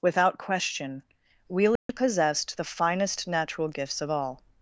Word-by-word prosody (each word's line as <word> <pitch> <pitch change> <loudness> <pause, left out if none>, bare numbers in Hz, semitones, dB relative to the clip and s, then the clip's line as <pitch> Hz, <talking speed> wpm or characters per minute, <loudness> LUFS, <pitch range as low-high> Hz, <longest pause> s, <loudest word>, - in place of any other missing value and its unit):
Without 180 +1 +4
question, 145 -8 -2 0.4
Wieland 215 +6 +2
possessed 180 - +2
the 170 - -4
finest 175 +6 0
natural 160 -2 -1
gifts 140 -3 -4
of 150 +1 -4
all. 135 -3 -3
170 Hz, 130 wpm, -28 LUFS, 150-185 Hz, 0.4 s, Without